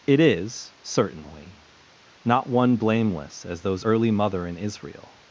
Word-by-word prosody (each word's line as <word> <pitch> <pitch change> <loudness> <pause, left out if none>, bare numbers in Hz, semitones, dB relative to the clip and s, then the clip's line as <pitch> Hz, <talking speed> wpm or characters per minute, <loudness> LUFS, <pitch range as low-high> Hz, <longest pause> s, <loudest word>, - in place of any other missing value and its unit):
It 140 0 +6
is, 120 - +2
certainly, 75 -1 -5 0.6
not 120 +4 +2
one 125 0 +4
blameless 110 -9 -1
as 85 -1 -9
those 95 +1 -3
early 115 +1 +2
mother 100 -4 0
in 85 0 -9
Israel 105 +2 -11
105 Hz, 135 wpm, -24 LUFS, 85-115 Hz, 0.6 s, It